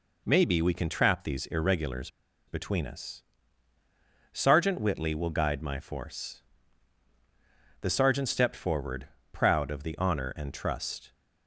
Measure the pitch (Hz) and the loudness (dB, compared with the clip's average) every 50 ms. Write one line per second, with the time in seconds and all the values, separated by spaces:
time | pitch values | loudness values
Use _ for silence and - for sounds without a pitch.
0 | _ _ _ _ _ 101 131 180 175 110 92 82 82 90 87 - 87 80 - - | _ _ _ _ _ 2 4 4 4 4 4 4 4 2 2 2 -2 -2 0 2
1 | 135 110 92 - - 78 69 67 - - - 80 80 92 95 82 78 67 62 64 | 2 2 2 0 -2 -4 -4 -4 -4 -4 -2 0 2 2 2 2 0 -4 -4 -6
2 | 65 - _ _ _ _ _ _ _ _ - 80 - - 104 87 73 60 - - | -8 -10 _ _ _ _ _ _ _ _ -8 -8 -4 -2 -2 -2 -2 -4 -8 -12
3 | - - - - _ _ _ _ _ _ _ _ _ _ _ _ _ _ _ _ | -14 -14 -16 -16 _ _ _ _ _ _ _ _ _ _ _ _ _ _ _ _
4 | _ _ _ _ _ _ _ - - 135 143 170 165 196 185 - 107 104 95 - | _ _ _ _ _ _ _ 0 4 6 6 6 4 2 -2 0 0 0 0 2
5 | 80 80 78 78 85 85 80 82 78 76 73 69 76 73 69 67 - - 71 67 | 0 -2 0 0 -2 -2 0 2 2 2 0 -2 -4 -6 -6 -6 -6 -8 -8 -8
6 | 62 - - - - - - - _ _ _ _ _ _ _ _ _ _ _ _ | -8 -8 -10 -12 -12 -12 -14 -18 _ _ _ _ _ _ _ _ _ _ _ _
7 | _ _ _ _ _ _ _ _ _ _ _ _ _ - - - - 95 - - | _ _ _ _ _ _ _ _ _ _ _ _ _ -20 -16 -4 -4 -2 2 4
8 | 135 135 127 135 139 - - - 123 120 - - - 92 80 73 65 67 64 67 | 4 4 4 2 -2 -2 2 2 2 0 0 -4 -2 -2 -2 0 -2 -4 -6 -6
9 | - - - _ _ _ - - 120 104 85 78 73 69 73 69 76 82 78 - | -8 -12 -20 _ _ _ -4 2 4 4 4 4 2 -2 -4 -6 -6 -6 -4 0
10 | 92 92 85 71 65 64 - - 73 71 - - - 80 65 - - - - - | 0 0 0 0 -2 -6 -6 -6 -8 -8 -8 -4 -4 -4 -4 -4 -6 -10 -10 -12
11 | - - _ _ _ _ _ _ _ | -16 -20 _ _ _ _ _ _ _